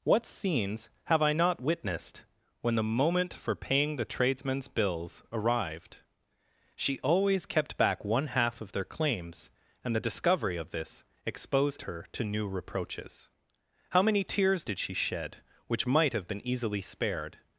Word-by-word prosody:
What 230 Hz, +2 st, +4 dB
scenes 115 Hz, -, -1 dB, 0.2 s
have 160 Hz, -2 st, +4 dB
I 150 Hz, 0 st, +6 dB
not 170 Hz, 0 st, +3 dB
witnessed 120 Hz, -, -2 dB, 0.4 s
when 120 Hz, -, +1 dB
the 110 Hz, -1 st, +2 dB
moment 160 Hz, +11 st, +2 dB
for -, -, -2 dB
paying 145 Hz, +2 st, +1 dB
the 120 Hz, -, -1 dB
tradesmen's 130 Hz, +2 st, 0 dB
bills 90 Hz, -9 st, -2 dB
arrived! 110 Hz, -8 st, -1 dB, 0.8 s
She 135 Hz, -1 st, +1 dB
always 190 Hz, +5 st, +3 dB
kept 155 Hz, -1 st, 0 dB
back -, -, +3 dB
one 115 Hz, +8 st, +1 dB
half 120 Hz, -3 st, +1 dB
of 105 Hz, -3 st, -9 dB
their 95 Hz, -, -2 dB
claims, 85 Hz, -, -2 dB, 0.3 s
and 120 Hz, -2 st, -1 dB
the 110 Hz, -, 0 dB
discovery 175 Hz, -, +2 dB
of 80 Hz, -2 st, -7 dB
this 80 Hz, -, -5 dB, 0.2 s
exposed 140 Hz, +1 st, +1 dB
her 85 Hz, -1 st, -8 dB
to -, -, -2 dB
new 105 Hz, -1 st, -2 dB
reproaches. 95 Hz, -1 st, -5 dB, 0.6 s
How 180 Hz, -, +7 dB
many 205 Hz, 0 st, +4 dB
tears 190 Hz, -3 st, +3 dB
did 105 Hz, -, -3 dB
she -, -, -1 dB
shed -, -, -2 dB, 0.3 s
which -, -, +1 dB
might 145 Hz, +1 st, +4 dB
have 100 Hz, -6 st, -2 dB
been 100 Hz, -2 st, -5 dB
easily 115 Hz, -5 st, -1 dB
spared! -, -, -3 dB
125 Hz, 155 wpm, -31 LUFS, 105-155 Hz, 0.8 s, How